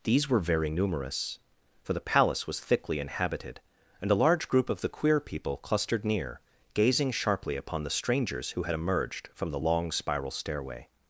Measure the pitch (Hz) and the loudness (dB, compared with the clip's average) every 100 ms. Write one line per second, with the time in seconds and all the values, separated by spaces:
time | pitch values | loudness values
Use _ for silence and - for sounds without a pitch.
0 | - 127 143 120 85 80 78 80 98 78 | 4 2 4 2 4 2 2 0 0 0
1 | 67 - - - _ _ _ _ - 85 | -4 -6 -8 -10 _ _ _ _ -4 -4
2 | - 143 107 67 - - - 120 - 76 | 2 4 4 2 -4 -8 0 0 2 -4
3 | 71 - 90 82 - - _ _ _ _ | -4 -2 -2 -2 -8 -14 _ _ _ _
4 | 98 101 135 170 - 131 127 135 101 - | 0 4 4 2 4 2 4 -2 -4 0
5 | 151 151 - 78 - 69 - 104 - 110 | 2 2 0 -6 -4 -6 -2 -2 0 -2
6 | 107 104 64 - _ _ _ - 113 131 | 0 -2 -2 -10 _ _ _ 2 4 4
7 | 139 - - 98 78 69 - 80 73 - | 0 0 0 0 0 -4 -4 -4 -2 -2
8 | - 131 113 64 - - 82 80 82 90 | 0 0 0 -4 -4 -4 -2 -2 0 0
9 | 64 - - - 87 71 80 82 85 - | 0 -8 -14 -6 -4 0 2 2 0 -4
10 | - 73 67 - - 76 67 60 - _ | -2 -2 -4 -6 -6 -6 -6 -12 -14 _